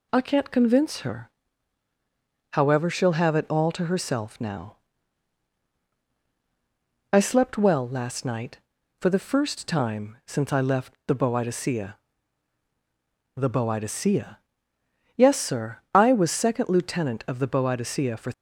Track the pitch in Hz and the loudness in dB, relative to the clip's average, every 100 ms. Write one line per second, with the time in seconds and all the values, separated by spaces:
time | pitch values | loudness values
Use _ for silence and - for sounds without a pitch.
0 | _ 247 - 285 - 262 240 247 311 - | _ 0 2 0 2 2 4 4 2 -4
1 | 123 113 117 _ _ _ _ _ _ _ | -8 -8 -14 _ _ _ _ _ _ _
2 | _ _ _ _ _ - 143 151 170 - | _ _ _ _ _ 0 2 2 0 0
3 | 185 160 170 156 156 156 160 - 170 180 | 0 2 2 0 0 0 0 -2 -4 -4
4 | - 127 107 - 110 98 92 _ _ _ | -2 -6 -6 -8 -8 -8 -12 _ _ _
5 | _ _ _ _ _ _ _ _ _ _ | _ _ _ _ _ _ _ _ _ _
6 | _ _ _ _ _ _ _ _ _ _ | _ _ _ _ _ _ _ _ _ _
7 | _ 202 196 254 254 - 202 151 123 131 | _ 2 4 2 0 2 2 2 -2 -6
8 | 123 - 135 113 123 - _ _ _ _ | -6 -6 -6 -6 -8 -16 _ _ _ _
9 | 185 185 - 269 285 - - 160 117 107 | 0 0 0 0 0 -6 -4 -2 -2 -4
10 | 104 - - - 139 139 131 131 - _ | -10 -14 -6 -4 0 0 0 -2 -4 _
11 | - 131 131 120 117 - - 117 98 - | -4 0 0 0 -4 -4 -4 -4 -6 -14
12 | _ _ _ _ _ _ _ _ _ _ | _ _ _ _ _ _ _ _ _ _
13 | _ _ _ - 131 127 113 110 104 - | _ _ _ -4 -2 0 -2 -2 -4 -2
14 | 202 185 - - _ _ _ _ _ _ | 0 0 -4 -18 _ _ _ _ _ _
15 | _ - 254 269 - 123 110 - _ 190 | _ 4 4 4 -4 -4 -6 -12 _ 4
16 | 233 247 165 - 226 226 226 180 170 175 | 6 4 2 2 0 0 0 0 0 -4
17 | 147 113 - 123 131 139 127 123 117 - | -4 -4 -8 -4 -2 0 0 -2 -4 -4
18 | 131 110 127 - | -4 -4 -10 -10